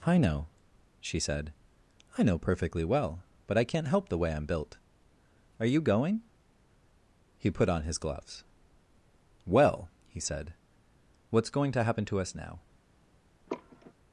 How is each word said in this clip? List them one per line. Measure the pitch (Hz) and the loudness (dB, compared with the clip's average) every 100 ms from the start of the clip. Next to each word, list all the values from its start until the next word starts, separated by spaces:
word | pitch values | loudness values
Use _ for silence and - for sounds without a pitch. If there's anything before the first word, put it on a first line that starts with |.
"I | 165 175 | 4 4
know," | 101 73 78 _ _ - _ _ | 4 0 -6 _ _ -20 _ _
she | - 82 | -6 -4
said, | - 73 76 - - _ _ _ - - | -2 -4 -6 -14 -20 _ _ _ -12 0
"I | |
know | 160 85 | 2 2
perfectly | - 90 82 85 | 0 0 -2 -2
well, | 82 139 98 85 - - | 0 0 0 -8 -16 -20
but | - | -2
I | 104 | 0
can't | 123 165 143 | 2 -2 0
help | 196 190 | -2 0
the | 85 | -2
way | 82 | 0
I'm | 76 76 | -2 -2
built... | 85 73 - _ _ _ _ _ _ _ - | -4 -4 -14 _ _ _ _ _ _ _ -4
Are | |
you | 117 147 | 0 2
going?" | 139 101 156 220 - _ _ _ _ _ _ _ _ _ _ _ | 2 2 2 -2 -6 _ _ _ _ _ _ _ _ _ _ _
He | 107 | -4
put | - 101 | 2 2
on | 85 | 2
his | 78 78 | -2 -4
gloves. | 80 71 - - - _ _ _ _ _ _ _ _ _ | -6 -8 -12 -20 -20 _ _ _ _ _ _ _ _ _
"Well," | - 107 131 82 82 _ - | 2 6 6 4 -10 _ -16
he | 87 | -10
said, | - 73 78 - _ _ _ _ _ _ _ | -6 -6 -8 -16 _ _ _ _ _ _ _
"what's | 113 - | 0 2
going | 143 143 | -2 0
to | 131 | 0
happen | 113 113 104 | 0 0 -2
to | 101 | -2
us | 90 | -4
now?" | 78 80 82 _ _ _ _ _ _ _ _ - - - - - _ _ | -8 -12 -14 _ _ _ _ _ _ _ _ -14 -14 -14 -20 -20 _ _